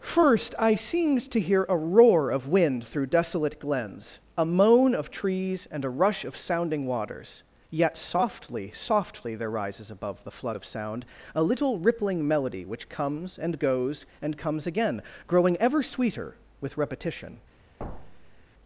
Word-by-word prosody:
First 295 -9 +4
I 225 -1 +4
seemed 285 - +1
to 230 - +2
hear 190 0 +2
a 185 -2 +2
roar 170 - +7
of 135 0 -2
wind 145 -10 +2
through 140 -3 -3
desolate 165 -2 0
glens, 125 -8 -5 0.2
a 165 - +3
moan 230 +9 +6
of 150 - -5
trees, 185 -1 -3
and 145 -2 -6
a 135 - -2
rush 190 +10 +1
of - - -9
sounding 165 -5 -2
waters; 120 -5 -6 0.3
yet - - +1
softly, 100 +2 -3
softly 185 - -2
there 110 0 -5
rises 105 0 -6
above 100 -2 -9
the - - -13
flood - - -6
of - - -10
sound 110 +3 -7 0.3
a 160 - +2
little 255 - +1
rippling 195 -6 +1
melody 130 -11 0
which 110 +6 -11
comes, 150 +5 -5
and 165 -1 -4
goes, 135 0 -1 0.2
and 150 +1 -4
comes 150 +1 -4
again, 220 +5 -1 0.3
growing 180 0 +4
ever 255 +7 +3
sweeter 250 -5 -3 0.2
with - - -8
repetition. - - -6
165 Hz, 155 wpm, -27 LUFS, 130-200 Hz, 0.3 s, roar